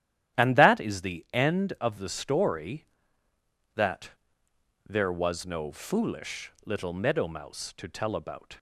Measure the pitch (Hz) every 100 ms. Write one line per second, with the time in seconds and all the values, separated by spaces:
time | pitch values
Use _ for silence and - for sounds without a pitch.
0 | _ _ _ - 123 127 170 233 107 98
1 | 95 85 - 120 139 180 196 - 117 104
2 | 95 - - 143 196 80 80 151 _ _
3 | _ _ _ _ _ _ _ - 101 -
4 | - - _ _ _ _ _ _ - 104
5 | 95 87 87 87 92 85 76 - - 202
6 | 190 76 - - - _ - 101 90 87
7 | 120 160 90 78 71 - - - 90 -
8 | 110 92 78 69 - -